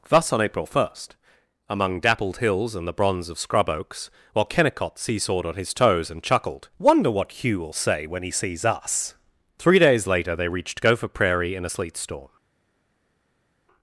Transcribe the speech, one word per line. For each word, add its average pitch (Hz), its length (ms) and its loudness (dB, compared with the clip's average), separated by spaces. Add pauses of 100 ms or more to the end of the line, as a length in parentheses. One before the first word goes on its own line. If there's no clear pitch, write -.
Thus 160 240 4
on 113 80 2
April 92 240 -2
first, - 500 -4 (540)
among 95 320 -2
dappled 113 360 0
hills 110 380 -2
and 87 120 -6
the 87 60 -6
bronze 92 360 0
of 82 100 -10
scrub 101 300 0
oaks, - 400 -8 (240)
while 104 120 2
Kennicott - 540 -2
seesawed 95 460 -2
on 82 100 -6
his 92 180 -8
toes 92 360 4
and 82 140 -12
chuckled, - 460 -2 (100)
"Wonder 254 300 4
what 98 340 -4
Hugh'll 87 300 -4
say 78 320 -2
when 87 180 -8
he 90 80 -6
sees 87 340 -6
us?" - 500 -2 (420)
Three 185 220 4
days 123 280 6
later 87 280 0
they 87 140 -2
reached 90 320 -6
Gopher 117 260 2
Prairie 90 480 0
in 90 100 -8
a 85 40 -6
sleet 87 300 -6
storm. 69 340 -10 (1500)